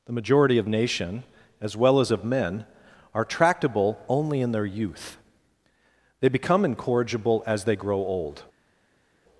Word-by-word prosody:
The 120 - -10
majority 125 +3 +4
of 110 -2 0
nation, 110 -1 -2 0.4
as 105 0 -7
well 130 +3 +6
as 120 -3 +1
of 110 - 0
men, 110 -4 -2 0.5
are 115 +1 -1
tractable 150 - +1
only 145 +1 0
in 120 -1 -1
their 105 -2 -2
youth; 100 -4 -8 1.0
they 130 - +4
become 175 +9 +2
incorrigible 120 - -1
as 110 -3 -2
they 110 -2 +1
grow 100 +1 -3
old. 95 -1 -5
115 Hz, 140 wpm, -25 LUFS, 105-130 Hz, 1.0 s, well